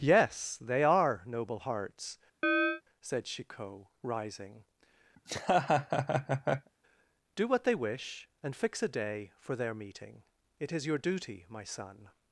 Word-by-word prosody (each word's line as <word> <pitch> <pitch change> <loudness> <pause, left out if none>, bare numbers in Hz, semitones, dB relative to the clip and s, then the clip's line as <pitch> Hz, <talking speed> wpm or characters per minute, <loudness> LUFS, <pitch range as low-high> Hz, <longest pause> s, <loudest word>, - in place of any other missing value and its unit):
"Yes, - - +6
they 125 +5 +2
are 180 +5 +7
noble 115 -1 -4
hearts," - - -5 0.8
said - - -3
Chicot, 100 -2 -10
rising; 105 -3 -6 2.7
"do 205 - +2
what 250 0 +4
they 245 -2 +4
wish, 125 - -5
and 140 -3 -5
fix 230 +1 -1
a 225 - +3
day 105 - -4
for 135 - -4
their 115 -2 -2
meeting. 100 -3 -14 0.4
It 145 - -5
is 160 -3 -2
your 150 -2 +2
duty, 155 - -3
my 110 -2 -12
son." 100 +1 -10
115 Hz, 120 wpm, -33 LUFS, 105-155 Hz, 2.7 s, are